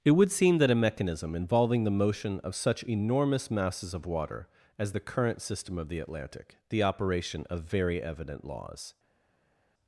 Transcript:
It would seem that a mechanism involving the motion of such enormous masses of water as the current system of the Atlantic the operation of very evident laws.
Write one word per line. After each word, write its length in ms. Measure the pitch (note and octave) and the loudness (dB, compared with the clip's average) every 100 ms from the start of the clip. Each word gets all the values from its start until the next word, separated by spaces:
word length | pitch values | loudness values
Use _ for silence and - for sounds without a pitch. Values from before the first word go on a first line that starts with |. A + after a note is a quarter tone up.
It 80 | D3+ | 6
would 200 | D#3+ G3 | 6 6
seem 260 | - F3+ E3+ | 6 4 6
that 140 | C3+ | 6
a 40 | |
mechanism 600 | A#2+ A2 - F#2 D#2+ E2 | 6 4 2 -2 -2 -4
involving 480 | E2 F2+ A#2 A#2+ A#2+ | -4 2 4 4 2
the 80 | G#2+ | 2
motion 480 | G2 G#2 G#2 G#2+ G2 | 2 2 0 -6 -6
of 160 | F#2 | -6
such 260 | - B2+ A#2 | -2 -2 -2
enormous 680 | - G#2+ G#2+ C3 C#3+ C3+ - | -2 -2 0 2 2 0 -2
masses 420 | G#2+ F#2 - F2+ | 0 0 -2 -8
of 140 | F2 E2+ | -8 -4
water 400 | E2 D2+ A1+ - _ _ - | -4 -4 -8 -14 _ _ -8
as 140 | G#2+ | -4
the 80 | G2+ | -4
current 400 | - - A#2+ - | -4 -2 0 -2
system 360 | - G2+ - F2+ | -8 -8 -6 -8
of 120 | D#2 | -6
the 100 | E2 | -8
Atlantic 560 | D2 D#2 C2+ - - _ _ | -8 -10 -10 -14 -18 _ _
the 120 | A2 | 0
operation 640 | G2 - G2 F2+ - D#2+ - | 0 0 0 0 -2 -8 -6
of 140 | F2 | -8
very 380 | D#2+ G2+ F2 F2 | -2 0 0 0
evident 440 | E2 D2+ D2 C#2+ C2+ | -4 -8 -10 -10 -10
laws. 480 | A#1+ G1+ G1+ - _ _ _ _ _ _ _ _ _ | -12 -12 -14 -16 _ _ _ _ _ _ _ _ _